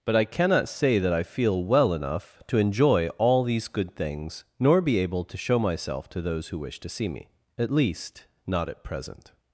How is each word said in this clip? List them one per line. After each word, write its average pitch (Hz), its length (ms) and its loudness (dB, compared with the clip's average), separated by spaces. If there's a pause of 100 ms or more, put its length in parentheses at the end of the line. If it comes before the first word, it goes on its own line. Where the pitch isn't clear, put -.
But 113 100 0
I 110 100 4
cannot 175 420 2
say 131 320 2
that 92 140 2
I 85 100 2
feel 98 400 0
well 113 300 2
enough 73 540 -6
to 120 100 0
enjoy 104 600 4
all 127 260 2
these 117 240 -2
good 92 280 -4
things 76 500 -6 (140)
nor 151 220 4
be 143 160 0
able 90 280 0
to - 120 -14
show 123 220 0
myself 80 500 -4
to 90 120 -6
those 82 260 -4
who 87 100 -8
wish 69 220 -10
to 95 100 -12
see - 180 -6
me, 64 220 -8 (280)
at 117 120 -2
least 123 560 -2 (200)
not 87 240 -2
at - 140 -14
present. - 480 -12 (220)